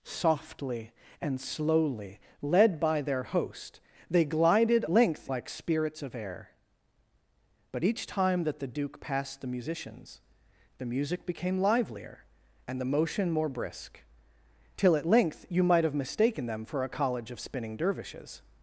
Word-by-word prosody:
Softly 135 -8 -2 0.3
and 135 -3 -2
slowly, 145 -11 0 0.2
led 180 +4 +5
by 155 -1 +2
their 135 -2 -1
host, 115 - -4 0.3
they 170 -1 +5
glided 210 +10 +5
length 180 - +4
like 130 -2 -4
spirits 155 -2 -2
of 130 -3 -8
air; 100 -6 -8 1.2
but - - -4
each 220 +5 +1
time 185 -3 +1
that 155 -2 -2
the 135 - -5
duke 145 +3 -5
passed 135 -1 -4
the 130 - -6
musicians, 125 +7 -7 0.6
the 130 - -6
music 145 +10 -3
became 180 +2 -2
livelier, 220 +4 0 0.4
and 130 +1 -5
the - - -2
motion 160 +7 +1
more 155 -1 +1
brisk, 130 -4 -8 0.7
till 180 -4 +6
at 150 - -2
length 215 -4 +4
you 185 -1 +2
might 175 -2 +5
have 155 -2 +1
mistaken 145 - +1
them 110 -1 -5
for 130 +1 -3
a 130 - -4
college 125 -5 -2
of 125 - -10
spinning 110 -4 -6
dervishes. 195 +4 -4
155 Hz, 150 wpm, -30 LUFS, 130-175 Hz, 1.2 s, till